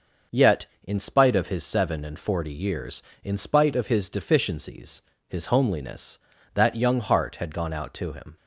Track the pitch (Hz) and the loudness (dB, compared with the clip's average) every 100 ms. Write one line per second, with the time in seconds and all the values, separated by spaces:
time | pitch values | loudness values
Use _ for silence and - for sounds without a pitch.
0 | _ _ _ 120 127 101 - _ - 101 | _ _ _ 6 6 6 -2 _ -4 -4
1 | - - 135 104 87 90 - 107 87 78 | 2 4 6 4 0 -4 -2 0 0 -2
2 | 73 78 - 92 78 73 98 78 60 - | -6 -6 -2 -2 -4 -4 -4 -4 -6 -12
3 | - _ 98 101 - 147 151 131 - 110 | -14 _ -6 -6 0 2 2 0 0 0
4 | 95 101 - 147 - 78 - - - - | 0 -6 0 0 2 -6 -8 -12 -12 -12
5 | _ _ _ 90 - 131 127 80 65 - | _ _ _ -8 0 2 2 -2 -6 -10
6 | - - _ _ _ - 113 113 123 127 | -12 -14 _ _ _ 2 2 4 0 0
7 | 107 101 69 - 85 80 82 78 67 - | 2 2 2 -6 -6 -4 -4 -4 -8 -6
8 | 87 73 - 80 | -8 -8 -14 -18